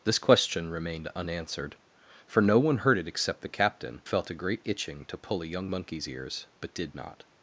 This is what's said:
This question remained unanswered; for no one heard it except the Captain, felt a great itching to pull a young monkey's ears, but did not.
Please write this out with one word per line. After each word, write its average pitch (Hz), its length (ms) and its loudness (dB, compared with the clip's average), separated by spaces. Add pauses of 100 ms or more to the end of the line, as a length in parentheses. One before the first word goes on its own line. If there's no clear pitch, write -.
This 110 140 2
question 90 520 4
remained 82 460 -6
unanswered; 82 600 -6 (500)
for - 160 4
no 104 160 8
one 139 220 4
heard 123 180 4
it 82 100 -4
except - 340 -4
the - 80 -8
Captain, - 540 0
felt - 260 -2
a 87 60 -6
great 92 280 -4
itching 78 420 -6
to - 120 -10
pull 95 240 -4
a 82 60 -6
young 92 240 -6
monkey's 90 400 -6
ears, 65 380 -10 (120)
but - 160 -10
did 78 200 -6
not. - 300 -14 (180)